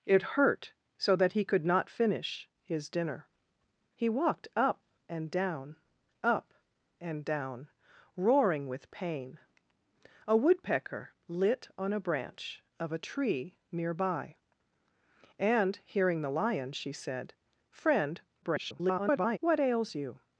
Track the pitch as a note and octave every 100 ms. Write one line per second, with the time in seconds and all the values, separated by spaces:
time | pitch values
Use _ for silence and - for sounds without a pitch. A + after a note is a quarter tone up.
0 | - F#3+ - - C4 G#2+ - _ _ _
1 | - F#3 F#3 G#3+ G3 F#3+ D#3+ F3+ - -
2 | A3+ C#3+ - - - _ _ D#3+ D3 F3
3 | E3 C#3 - _ _ _ _ _ _ _
4 | A#3 A3+ D#4+ - - - - - _ _
5 | - E3 D#3+ F3+ F#3+ D3+ C3+ D#3 _ _
6 | _ _ A#3 G#3+ _ _ _ _ _ _
7 | F3 D3+ D3 D3+ C3+ A#2+ D3+ _ _ -
8 | _ - G3 C#4 A3 D3+ C#3 B2+ - -
9 | F3+ D3+ B2+ D#3 _ _ _ _ _ _
10 | - - - A3+ D4 F4+ - C#3 - G#2+
11 | A#2+ _ - E3+ F#3+ B3+ - - F#3+ G#3
12 | F3+ D3 B2 - - - _ _ E3 D#3+
13 | - - C4+ C#3+ D#3+ _ _ E3+ E3 E3
14 | F#3+ D#3+ C3 - _ _ _ _ _ _
15 | _ _ - - G3+ A#3 F#3+ G3+ _ G3+
16 | F#3 E3 D3 C#3+ G#3+ F3+ C3 D3 C#3 C3
17 | - B2+ - _ _ _ _ - E4 B3+
18 | D3 F3 _ _ - D3+ - C#3 F3+ F#3
19 | G3+ C#4+ A3+ A3+ E4 D4+ C4+ A#3 A3 D3
20 | C#3 B2+ _